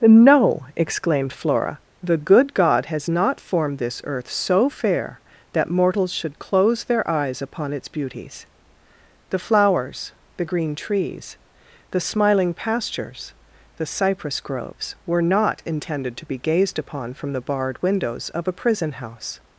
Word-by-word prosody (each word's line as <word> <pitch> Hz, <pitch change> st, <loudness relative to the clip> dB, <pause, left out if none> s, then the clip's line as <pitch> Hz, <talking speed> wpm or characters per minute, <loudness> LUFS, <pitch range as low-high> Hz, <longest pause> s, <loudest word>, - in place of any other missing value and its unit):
"No," 230 Hz, -, +9 dB
exclaimed 155 Hz, -4 st, 0 dB
Flora, -, -, -1 dB, 0.2 s
"the 175 Hz, -2 st, +1 dB
good 200 Hz, -, +5 dB
God 145 Hz, -8 st, +4 dB
has 155 Hz, -3 st, -4 dB
not 180 Hz, +10 st, +1 dB
formed 150 Hz, -6 st, -2 dB
this 120 Hz, 0 st, -4 dB
earth 130 Hz, -3 st, -6 dB
so 195 Hz, +9 st, +3 dB
fair -, -, -2 dB, 0.3 s
that -, -, 0 dB
mortals 180 Hz, +1 st, +2 dB
should 160 Hz, -2 st, -5 dB
close 210 Hz, +5 st, +2 dB
their 235 Hz, -2 st, 0 dB
eyes 145 Hz, -5 st, -1 dB
upon 145 Hz, +1 st, -6 dB
its 140 Hz, -, -7 dB
beauties. 145 Hz, -4 st, -8 dB, 0.8 s
The 190 Hz, -, -2 dB
flowers, 195 Hz, -, +2 dB, 0.2 s
the 175 Hz, -, -2 dB
green 160 Hz, -2 st, -2 dB
trees, 195 Hz, +5 st, -4 dB, 0.6 s
the 185 Hz, -, +1 dB
smiling 200 Hz, -2 st, +2 dB
pastures, 225 Hz, +5 st, -5 dB, 0.4 s
the 160 Hz, -, -4 dB
cypress 190 Hz, -6 st, -1 dB
groves 130 Hz, -4 st, -7 dB
were 170 Hz, 0 st, +1 dB
not 195 Hz, +5 st, +2 dB
intended 145 Hz, -6 st, -5 dB
to -, -, -10 dB
be 130 Hz, -, -5 dB
gazed 170 Hz, +8 st, +1 dB
upon 125 Hz, -5 st, -7 dB
from 140 Hz, +1 st, -7 dB
the 130 Hz, -, -3 dB
barred 130 Hz, -1 st, -4 dB
windows 180 Hz, -11 st, -1 dB
of 170 Hz, +2 st, -6 dB
a 185 Hz, -, 0 dB
prison 185 Hz, -, -1 dB
house." 115 Hz, -3 st, -10 dB
170 Hz, 145 wpm, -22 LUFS, 140-195 Hz, 0.8 s, No